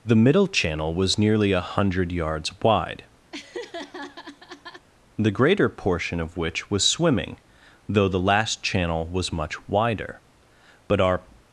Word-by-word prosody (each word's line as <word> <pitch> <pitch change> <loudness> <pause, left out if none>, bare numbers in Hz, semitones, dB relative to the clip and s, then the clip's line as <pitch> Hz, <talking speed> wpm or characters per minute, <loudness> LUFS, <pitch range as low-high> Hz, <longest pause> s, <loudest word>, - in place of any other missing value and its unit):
The 120 +1 +2
middle 140 - +6
channel 80 - -1
was 95 +1 +1
nearly 105 -1 +3
a 90 -2 +1
hundred 95 -1 -2
yards 80 -3 -5
wide, - - +1 2.1
the 110 0 +2
greater 95 - +3
portion 85 - -3
of 80 +2 -8
which 80 -1 -4
was 100 -1 +2
swimming, - - +1 0.5
though 100 -1 +3
the 95 0 -2
last 100 +4 +1
channel 85 -4 -2
was 90 0 -4
much 75 -3 -7
wider. 105 0 -2 0.6
But 105 0 +1
our 90 -1 +1
95 Hz, 130 wpm, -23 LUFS, 85-105 Hz, 2.1 s, middle